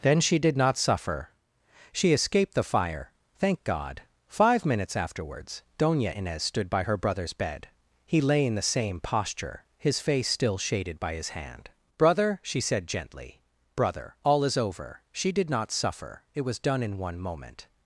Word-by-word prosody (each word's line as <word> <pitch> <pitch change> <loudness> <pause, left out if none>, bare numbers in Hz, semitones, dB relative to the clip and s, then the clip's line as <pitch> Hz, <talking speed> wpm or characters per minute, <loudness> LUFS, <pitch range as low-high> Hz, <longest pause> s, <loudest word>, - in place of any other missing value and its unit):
"Then 145 +3 +6
she 165 0 +5
did 160 -2 +3
not 130 0 +4
suffer? - - 0 0.6
She 185 - +3
escaped 195 +7 +3
the - - +3
fire! - - -2 0.2
Thank 195 -4 0
God!" 75 -10 -4 0.3
Five 225 -1 +4
minutes 110 - 0
afterwards, - - -6 0.2
Doña 155 -10 +2
Inez 85 -6 -6
stood 100 +1 -1
by 95 -2 +1
her 105 +3 0
brother's - - -2
bed. - - -6 0.4
He 165 - +4
lay 145 0 +4
in 115 -4 0
the 100 - -3
same 105 -8 +1
posture, - - -4
his 145 - +1
face 135 -7 +1
still 95 - +1
shaded 90 -4 -3
by 80 - -4
his 80 -1 -5
hand. - - -12 0.3
"Brother," 195 +5 +5
she 130 - -3
said 100 -5 0
gently - - -8 0.3
"brother, - - -2
all 145 0 +5
is 140 0 +1
over. 105 -8 -4
She 190 - -1
did 190 -4 0
not 110 -5 -1
suffer. - - -3
It 145 - -3
was 125 -5 -3
done 135 0 0
in 100 -4 -4
one 90 -2 -7
moment." 85 -9 -10
130 Hz, 175 wpm, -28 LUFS, 95-155 Hz, 0.6 s, Then